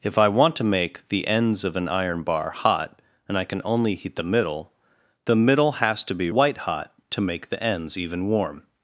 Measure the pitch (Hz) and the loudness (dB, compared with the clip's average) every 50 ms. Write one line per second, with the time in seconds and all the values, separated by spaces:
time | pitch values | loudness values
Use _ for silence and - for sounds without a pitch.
0 | - 107 98 107 107 104 101 117 147 165 - - 117 107 98 92 87 82 - - | -4 0 4 4 4 4 6 4 4 4 2 0 0 2 2 2 0 -2 -4 -14
1 | _ _ 104 95 - - 107 113 117 113 107 92 - 92 85 92 87 85 90 95 | _ _ -2 -2 0 0 2 2 2 2 0 0 -2 -2 -2 -2 -2 -2 -2 -2
2 | 92 90 85 85 78 87 82 78 78 80 - - - 113 98 80 78 - _ _ | -2 -2 -4 -4 -2 -2 -2 -2 -2 -6 -8 0 0 2 2 2 -2 -8 _ _
3 | _ _ _ _ _ - 101 95 92 - 98 95 - 104 113 117 117 110 95 101 | _ _ _ _ _ -4 -4 -4 -4 -4 -6 -6 -2 0 0 2 2 0 0 -2
4 | - 95 - - 82 87 104 120 104 80 76 78 78 _ _ _ _ _ _ _ | -6 -8 -8 -6 -4 0 0 0 0 0 -4 -6 -10 _ _ _ _ _ _ _
5 | _ _ _ _ _ - 117 110 113 123 139 143 147 151 139 - 120 110 110 - | _ _ _ _ _ 2 4 6 6 6 6 6 4 2 2 0 0 0 0 -4
6 | - - 98 87 90 85 92 123 139 147 131 - - 95 82 76 76 - _ _ | -4 -6 -4 -2 -2 0 2 2 2 2 0 -4 -6 -6 -4 -6 -6 -12 _ _
7 | _ _ - - 101 90 85 80 - _ - - - 113 101 85 80 80 - 95 | _ _ -4 -2 -2 -2 -2 -6 -6 _ -8 -4 -2 -2 -2 -2 -4 -6 -6 -6
8 | 87 82 87 87 92 101 107 107 95 76 73 73 _ _ _ _ | -6 -6 -6 -4 -2 0 0 0 0 -2 -6 -12 _ _ _ _